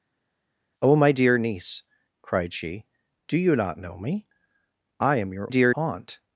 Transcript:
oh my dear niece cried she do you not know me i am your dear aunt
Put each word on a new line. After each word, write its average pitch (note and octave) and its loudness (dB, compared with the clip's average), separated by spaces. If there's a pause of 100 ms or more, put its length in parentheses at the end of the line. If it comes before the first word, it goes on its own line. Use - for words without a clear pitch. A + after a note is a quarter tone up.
(800)
oh C3+ 6
my D3 6
dear B2+ 4
niece A2+ -6 (400)
cried F2+ -2
she F2 -10 (420)
do D3 -2
you F3+ 2
not F2+ -2
know F2+ -10
me C#3+ -6 (760)
i C3+ 2
am F#2+ -4
your G2 -10
dear B2 2
aunt B2 -8 (160)